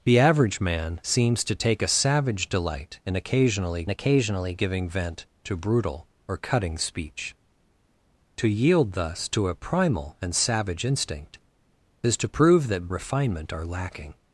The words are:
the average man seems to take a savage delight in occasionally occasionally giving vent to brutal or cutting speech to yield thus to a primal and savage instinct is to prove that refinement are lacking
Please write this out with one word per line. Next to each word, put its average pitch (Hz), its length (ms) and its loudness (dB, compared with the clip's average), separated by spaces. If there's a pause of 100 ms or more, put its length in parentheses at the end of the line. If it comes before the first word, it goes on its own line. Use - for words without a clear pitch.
the 120 140 6
average 139 420 4
man 85 440 -2
seems 120 400 2
to - 100 -2
take 113 300 0
a 95 40 0
savage 135 640 0
delight 82 560 -4
in 92 100 -2
occasionally 95 760 0
occasionally 101 640 0
giving 92 340 -2
vent 85 380 -4 (200)
to 101 100 -4
brutal 92 500 -2 (220)
or 92 100 -4
cutting 87 400 -2
speech - 560 -8 (1040)
to 113 100 2
yield 120 440 4
thus 85 380 -4
to 101 180 0
a 87 80 -2
primal 123 680 -2
and 87 140 -4
savage 107 500 -2
instinct 87 540 -4 (640)
is 117 140 2
to 110 100 -2
prove 160 400 4
that 90 240 -2
refinement 92 600 -2
are 80 120 -6
lacking 87 500 -8 (180)